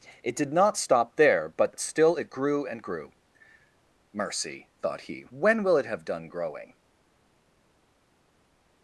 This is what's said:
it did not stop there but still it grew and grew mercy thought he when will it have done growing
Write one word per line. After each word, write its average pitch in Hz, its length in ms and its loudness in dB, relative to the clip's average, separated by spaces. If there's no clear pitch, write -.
it 120 120 -6
did 143 160 -4
not 196 260 2
stop - 380 2
there 95 340 4
but - 300 0
still 160 360 2
it 120 160 -8
grew 143 340 -2
and 113 160 -10
grew 80 300 -10
mercy 80 580 -6
thought 73 200 -4
he 69 280 -12
when 208 320 0
will 185 140 4
it 135 100 2
have 87 200 -8
done 82 240 -8
growing 78 440 -8